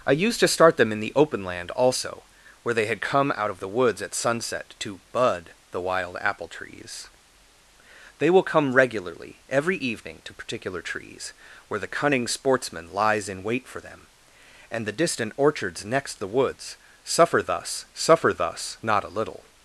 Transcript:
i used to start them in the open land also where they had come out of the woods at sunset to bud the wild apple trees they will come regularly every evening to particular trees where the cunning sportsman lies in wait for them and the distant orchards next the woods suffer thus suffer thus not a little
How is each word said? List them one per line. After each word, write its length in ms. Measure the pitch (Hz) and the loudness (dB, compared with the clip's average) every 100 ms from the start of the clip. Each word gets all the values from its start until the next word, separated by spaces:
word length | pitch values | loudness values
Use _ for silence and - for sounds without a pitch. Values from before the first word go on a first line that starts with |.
i 80 | - | 2
used 260 | 147 214 233 | 2 2 2
to 80 | 170 | 2
start 300 | - 165 160 | 8 6 8
them 140 | 113 | 2
in 80 | 107 | 2
the 140 | 110 | 0
open 280 | - 151 107 | 2 2 0
land 260 | 92 90 87 | -6 -8 -6
also 520 | - 127 127 - - - - - - | 2 2 2 -8 -12 -20 -20 -20 -8
where 100 | 120 | -2
they 140 | 113 107 | 0 0
had 140 | 104 | -2
come 300 | - 139 139 | 0 2 2
out 160 | - 104 | 0 -4
of 100 | 92 | -4
the 80 | 98 | -6
woods 340 | 110 127 95 | 2 2 2
at 140 | 92 | -6
sunset 640 | - 123 117 - 82 - - | -2 -2 -2 -4 -8 -10 -12
to 220 | 113 95 _ | -12 -12 _
bud 440 | 113 123 90 85 - _ | 2 2 0 -8 -20 _
the 100 | 95 | -6
wild 340 | 90 92 90 92 | -2 -2 -4 -4
apple 260 | 104 - 82 | -4 -4 -12
trees 640 | - - - - - - _ _ _ _ _ _ _ - - - - | -14 -16 -16 -16 -16 -16 _ _ _ _ _ _ _ -20 -20 -20 0
they 100 | 151 | 6
will 140 | 185 | 6
come 320 | - 160 139 | 6 2 6
regularly 680 | 127 131 110 87 82 62 - - | 6 4 2 -8 -12 -16 -18 -2
every 280 | 135 160 190 | 0 0 -2
evening 420 | 131 107 - 78 | -4 -6 -12 -16
to 100 | - | -18
particular 480 | 92 - 113 104 90 | -16 -10 -8 -8 -8
trees 520 | - - - - - - - - - | -8 -10 -10 -16 -16 -16 -20 -20 -8
where 140 | 107 | -6
the 60 | 95 | -6
cunning 420 | - 143 135 117 | -2 0 2 0
sportsman 600 | - 135 127 - 82 85 | -2 2 0 0 -12 -8
lies 380 | 92 107 107 101 | 0 2 2 -2
in 160 | 95 | -8
wait 240 | 98 123 - | -6 -6 -6
for 140 | 90 | -16
them 260 | - - - _ _ _ - - - | -16 -20 -20 _ _ _ -20 -20 -10
and 140 | 113 | -6
the 100 | 104 | -6
distant 380 | 104 165 - 110 | -2 -2 -2 -6
orchards 480 | - 143 147 98 82 | 2 2 2 -8 -8
next 380 | 98 131 - - | -4 -4 -4 -8
the 60 | 95 | -2
woods 500 | 120 110 - - - - - | 0 0 -2 -16 -18 -20 -20
suffer 400 | - - 170 120 | -4 4 4 4
thus 420 | 95 87 - - - | 0 -4 -4 -10 -12
suffer 420 | - - 160 117 | -4 4 6 4
thus 440 | 87 85 - - - | 2 -2 -4 -12 -6
not 220 | 113 104 | 0 0
a 40 | 85 | 0
little 360 | 92 107 - - _ | -6 -6 -8 -20 _